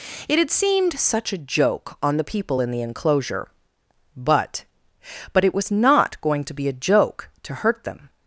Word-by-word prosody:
It 300 - +3
had 335 -2 +2
seemed 380 -5 +2
such 225 -3 +1
a 195 - -4
joke 145 -1 -1
on 145 +1 +1
the 155 - 0
people 155 -6 -3
in 120 -1 -1
the 120 0 -4
enclosure. 135 +3 -2 0.7
But 145 +4 0 0.7
But 190 0 +4
it 190 - +3
was 195 +1 -2
not 255 +8 +4
going 150 -2 -1
to 150 - -10
be 140 0 -4
a 135 - -2
joke 190 +12 +1
to - - -9
hurt 230 +1 0
them. 140 -2 -11
155 Hz, 180 wpm, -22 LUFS, 140-225 Hz, 0.7 s, But